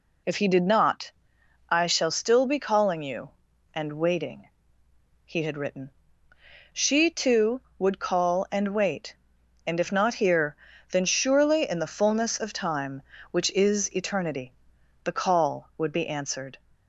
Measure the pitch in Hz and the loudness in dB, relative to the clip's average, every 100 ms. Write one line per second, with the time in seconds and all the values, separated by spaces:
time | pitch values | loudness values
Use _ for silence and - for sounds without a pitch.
0 | _ _ - 175 202 185 180 220 151 - | _ _ -6 0 2 4 4 2 2 0
1 | - _ _ _ _ _ _ 170 175 - | -10 _ _ _ _ _ _ 0 0 0
2 | 165 - - 240 254 294 - 214 208 165 | 0 -2 2 4 4 -2 2 2 2 -2
3 | 143 110 - _ _ _ _ 160 151 151 | -6 -8 -10 _ _ _ _ -6 -6 -2
4 | 170 175 147 - - _ _ _ _ _ | 0 0 -4 -12 -20 _ _ _ _ _
5 | _ _ _ 170 151 147 139 135 135 _ | _ _ _ -4 -4 -6 -8 -10 -16 _
6 | _ _ _ _ - - - - - 285 | _ _ _ _ -20 -20 -14 -4 2 4
7 | 330 - 269 233 214 254 _ _ 190 202 | 2 0 2 4 2 -2 _ _ -2 -2
8 | - 180 180 180 196 202 202 208 196 139 | -2 0 2 0 -2 -2 -2 0 0 -2
9 | - - _ _ _ _ - 170 175 196 | -12 -20 _ _ _ _ -4 -2 0 2
10 | 220 - 196 170 151 - - - _ 185 | 0 2 2 2 0 -6 -20 -20 _ -2
11 | 185 - 262 277 294 311 294 175 156 - | 0 0 2 4 4 2 0 -2 -4 0
12 | 208 220 226 - 214 - 185 147 139 135 | 0 2 -2 -4 -6 -4 -4 -2 -4 -10
13 | - - - 175 - - 202 208 202 185 | -16 -20 -4 -2 0 2 2 2 -2 -6
14 | - 196 170 139 127 _ - _ _ _ | -4 -4 -4 -6 -10 _ -20 _ _ _
15 | - - 190 175 147 135 - - 160 170 | -8 -4 2 2 2 -2 -14 -6 -4 -2
16 | - 147 139 - 135 - _ _ | -4 -6 -6 -10 -10 -18 _ _